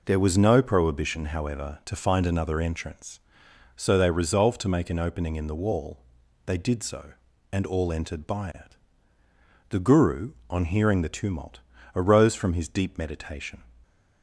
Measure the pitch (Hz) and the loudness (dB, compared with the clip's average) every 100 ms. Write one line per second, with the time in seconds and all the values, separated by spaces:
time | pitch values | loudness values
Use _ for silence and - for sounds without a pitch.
0 | - 95 95 92 104 123 131 98 82 73 | 0 2 4 4 6 6 4 2 2 -2
1 | 78 80 76 78 76 71 71 76 - 95 | -6 -6 -6 -6 -6 -8 -10 -12 -12 -6
2 | 98 92 87 85 80 78 82 87 80 - | 0 0 2 0 -2 -2 -4 -6 -10 -16
3 | - - _ _ - - _ - - 95 | -20 -20 _ _ -20 -20 _ -6 2 4
4 | 90 85 85 101 110 120 98 87 85 85 | 4 2 0 2 2 0 -2 -2 -2 -2
5 | 85 87 82 80 76 78 101 90 73 - | -4 -4 -4 -4 -6 -6 -4 -6 -8 -16
6 | _ _ _ _ - 92 123 120 - 69 | _ _ _ _ -6 -4 -2 -4 -6 -12
7 | 73 - _ _ _ 98 98 92 90 80 | -16 -20 _ _ _ -4 -2 -2 0 -2
8 | 82 80 76 101 95 - - _ _ _ | -4 -8 -6 -6 -6 -10 -20 _ _ _
9 | _ _ _ _ _ _ _ 101 90 156 | _ _ _ _ _ _ _ -2 4 6
10 | 101 67 107 - - 90 85 104 107 95 | 6 2 -8 -14 -6 -4 0 2 2 2
11 | 80 - 104 80 - - _ - - 92 | -2 -4 -6 -6 -10 -20 _ -20 -8 -2
12 | 92 107 113 - 98 87 78 101 95 - | 6 8 6 4 -2 -2 -2 -4 -4 -4
13 | 80 - - 73 - - - - _ _ | -8 -10 -12 -12 -12 -16 -20 -20 _ _
14 | _ _ | _ _